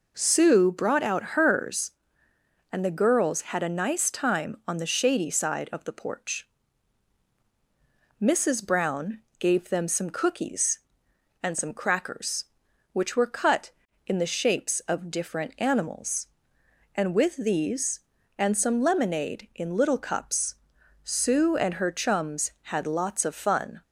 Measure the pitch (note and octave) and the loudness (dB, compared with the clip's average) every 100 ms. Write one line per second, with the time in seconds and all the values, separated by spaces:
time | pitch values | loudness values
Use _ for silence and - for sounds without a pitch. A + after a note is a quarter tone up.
0 | _ - - - E4 A3 F#3 F3+ G3 D4 | _ -4 0 6 8 8 6 2 0 2
1 | A#3 F#3 - - D#4 - - - - _ | 0 -2 -2 2 4 4 -2 -6 -8 _
2 | _ _ _ _ _ _ _ F#3 F#3 E3 | _ _ _ _ _ _ _ -4 -2 2
3 | G#3 B3 E3 - - F3+ E3+ F3 G3 F4 | 4 4 2 0 -4 -4 -2 -2 -2 -2
4 | - - C4 F3 - - - E3+ E3 - | -2 0 0 0 -2 -8 -6 -4 -2 2
5 | B3+ C4 E3 - D#3 D3 D3 - - - | 2 2 0 -2 -2 -4 -6 -8 -10 -10
6 | - - - - - _ _ _ _ _ | -10 -8 -8 -10 -10 _ _ _ _ _
7 | _ _ _ _ _ _ _ _ _ _ | _ _ _ _ _ _ _ _ _ _
8 | _ _ G#3 E4+ - A#3 G3+ F3+ D#3+ C#3 | _ _ 2 2 0 -2 0 0 0 -2
9 | E3+ A3 _ _ F3+ F3+ F3 F3+ E3+ - | -6 -8 _ _ 2 2 2 -2 0 -2
10 | F3+ - F4 - - - - - _ _ | -4 -2 -2 -2 -8 -2 -2 -2 _ _
11 | _ _ _ _ F#3 E3+ D3+ - G3+ F#3 | _ _ _ _ -6 -4 -6 -4 0 0
12 | - - - - - _ _ _ _ F#3+ | -2 -8 -6 -6 -10 _ _ _ _ -2
13 | F#3 - A#3 - E4 G#3 - _ _ _ | 0 0 0 2 2 2 -2 _ _ _
14 | - F#3+ E3+ - B3 F3+ - - - E3 | -2 0 0 0 0 0 -2 -6 -2 -4
15 | F3 E3 E3+ D#3+ D#3 - B3+ C4 D#3+ - | -2 -6 -4 -6 -6 -2 0 0 -2 -8
16 | - - - _ _ _ _ _ _ - | -6 -6 -8 _ _ _ _ _ _ -2
17 | G3 F3+ E4+ C#4 A3 F3 D#3 B3+ - - | 2 4 2 2 0 0 0 -2 -4 -6
18 | _ _ _ - G3+ G#3 A#3+ A#3 C#4 F#4 | _ _ _ -2 0 2 0 2 2 2
19 | G#3 D#3+ C#3+ - - - E3+ F3+ D4 C4+ | 0 0 -4 -6 -12 -8 -4 0 2 0
20 | - - - - - - _ _ _ _ | -2 -4 -2 -4 -4 -8 _ _ _ _
21 | - - - C4+ E4 E4 F#3 F3 F3+ F3 | -8 -2 2 2 2 2 0 0 -2 0
22 | - G3 D#3 D3+ - _ - D#3 D3 D#3+ | 0 0 0 -4 -6 _ -4 -2 0 -2
23 | F#3 - D#3+ - G#3 F3 - - _ | -2 -2 -4 0 2 2 0 -12 _